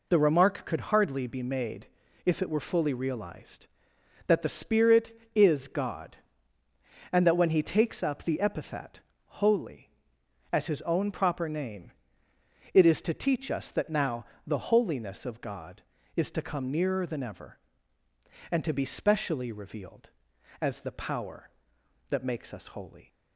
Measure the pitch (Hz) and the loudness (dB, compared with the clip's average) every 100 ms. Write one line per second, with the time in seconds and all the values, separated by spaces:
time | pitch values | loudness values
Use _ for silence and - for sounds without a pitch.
0 | _ 165 151 165 190 196 - 156 - 214 | _ 2 4 6 4 2 -6 -6 0 2
1 | 185 135 123 127 123 135 120 107 - _ | 2 -2 -6 -6 -4 -2 -4 -6 -14 _
2 | _ _ - 170 175 156 - 175 151 123 | _ _ -2 0 -2 -2 0 0 0 -2
3 | 131 123 90 98 - - - _ _ _ | -4 -4 -8 -12 -18 -20 -20 _ _ _
4 | _ _ - 165 156 - - 220 226 226 | _ _ 0 2 2 -4 0 2 6 6
5 | 226 - _ - 196 147 - - 127 80 | 4 -20 _ 4 6 4 -4 -4 -4 -6
6 | 80 - _ _ _ _ _ _ _ - | -12 -18 _ _ _ _ _ _ _ -20
7 | - 180 175 170 170 156 151 208 226 - | -2 4 4 4 4 2 2 2 2 0
8 | 160 143 - 151 202 196 - 104 - - | -4 -2 -2 0 0 -2 -8 -12 -12 -20
9 | _ _ _ - 208 202 117 71 _ _ | _ _ _ 0 2 2 -2 -14 _ _
10 | _ _ _ _ _ 160 156 143 - 175 | _ _ _ _ _ -4 -2 -4 0 0
11 | 208 - 185 170 160 151 127 104 85 _ | -2 0 -2 0 -4 -4 -6 -10 -16 _
12 | _ _ _ _ _ _ - 190 165 151 | _ _ _ _ _ _ 4 6 8 4
13 | - 147 277 269 - 98 - - 139 156 | -2 -2 0 0 -2 -6 -2 -4 -2 -2
14 | 139 117 - - - 120 - 233 220 135 | -2 -4 -12 -20 -4 -4 2 2 4 -4
15 | 107 101 127 110 113 98 82 92 _ _ | -4 -8 -8 -8 -10 -10 -12 -18 _ _
16 | _ - 156 - - 147 131 151 185 190 | _ -4 -2 -4 -6 -6 -4 -2 0 -2
17 | 175 147 123 98 71 - _ _ _ _ | -4 -4 -6 -10 -18 -20 _ _ _ _
18 | _ _ _ - - 170 160 139 135 - | _ _ _ -20 -4 -2 -2 -2 -2 0
19 | 202 208 - 143 123 104 98 107 92 - | 2 2 0 -4 -4 -8 -10 -10 -12 -16
20 | - _ _ _ _ - 147 127 127 - | -20 _ _ _ _ -4 -4 -4 -10 -8
21 | - 135 98 82 - _ _ _ _ _ | -6 -4 -6 -12 -20 _ _ _ _ _
22 | _ 135 127 120 - 95 - - 92 87 | _ -4 -2 -4 -6 -12 -12 -12 -14 -18
23 | - _ _ | -20 _ _